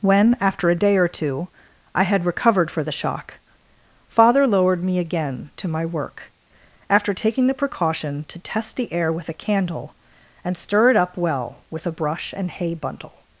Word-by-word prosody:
When, 200 +4 +5
after 195 -3 +2
a 175 - +4
day 200 +3 +3
or 180 -1 +5
two, 155 -1 -4 0.5
I 190 - +4
had 195 -2 +1
recovered 175 -1 +3
for 155 - -2
the 155 - -5
shock, 150 - -4 0.7
father 240 +5 +6
lowered 185 -5 +3
me 185 0 0
again 160 -6 -3
to - - -4
my 160 0 -2
work, 165 -3 -7 0.6
after 205 0 +4
taking 220 +6 +1
the 265 - +3
precaution 160 - -2
to 175 - -10
test 220 +5 -4
the 250 -3 -4
air 170 -1 0
with 165 0 -6
a - - -4
candle 185 -1 -3 0.5
and 180 0 -3
stir 210 +7 +4
it 255 - +5
up 180 0 +1
well 140 -9 -2
with 160 0 -8
a 175 - -1
brush 160 0 -4
and 195 -2 -4
hay 170 -1 -4
bundle. 165 - -9
180 Hz, 185 wpm, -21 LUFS, 160-200 Hz, 0.7 s, father